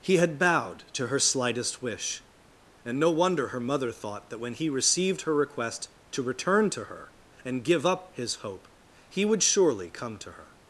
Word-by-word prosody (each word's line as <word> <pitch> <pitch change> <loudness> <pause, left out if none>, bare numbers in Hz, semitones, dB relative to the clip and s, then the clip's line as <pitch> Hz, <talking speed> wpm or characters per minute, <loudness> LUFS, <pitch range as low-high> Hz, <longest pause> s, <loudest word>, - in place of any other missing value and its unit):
He 190 0 +4
had 170 -4 +2
bowed 175 -2 +2
to 130 -4 -2
her 140 +3 -1
slightest 125 -3 +2
wish, - - -5 0.6
and 120 +3 -5
no 165 +2 +5
wonder 175 0 +1
her 125 - -6
mother 130 0 -2
thought 105 -2 -12
that - - -10
when 120 +1 -7
he 160 +7 -3
received 175 +7 +3
her 160 - -1
request 120 -6 -2 0.2
to 140 - -3
return 185 - +2
to - - -5
her, - - -16 0.3
and 125 -1 -5
give 170 -1 +3
up 185 0 0
his 120 -4 -4
hope, - - -12 0.4
he 195 - 0
would 215 -3 +2
surely 150 - +4
come 115 +3 -10
to - - -14
her. - - -21
140 Hz, 190 wpm, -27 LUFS, 120-175 Hz, 0.6 s, no